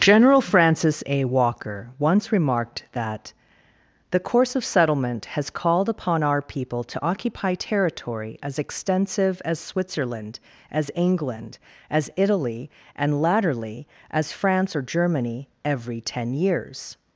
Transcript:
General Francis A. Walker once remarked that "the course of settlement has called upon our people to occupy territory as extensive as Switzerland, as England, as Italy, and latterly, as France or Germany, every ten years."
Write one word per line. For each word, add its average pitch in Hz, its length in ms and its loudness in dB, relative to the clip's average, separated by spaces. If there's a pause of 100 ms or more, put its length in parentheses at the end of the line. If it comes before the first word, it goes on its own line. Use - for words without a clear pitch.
General 240 400 8
Francis 165 640 4
A. 139 200 0
Walker 120 720 0
once 165 320 2
remarked 135 640 0
that 110 400 -6 (760)
"the 185 100 2
course 240 360 2
of 254 100 -2
settlement 139 600 2 (100)
has 143 160 -4
called 175 360 0
upon 175 360 -2
our 143 180 2
people 123 420 -6
to - 220 -8
occupy 190 500 -2
territory 139 880 -2
as 147 200 -6
extensive 190 840 0
as 165 140 -2
Switzerland, 123 800 -6 (320)
as 147 240 -2
England, 143 640 -2 (320)
as 151 260 -2
Italy, 160 540 0 (240)
and 143 260 0
latterly, 139 680 -2 (240)
as 156 180 -2
France 190 460 0
or 143 80 0
Germany, 139 680 -2 (160)
every 120 380 -4
ten 120 320 -4
years." 147 640 -2 (160)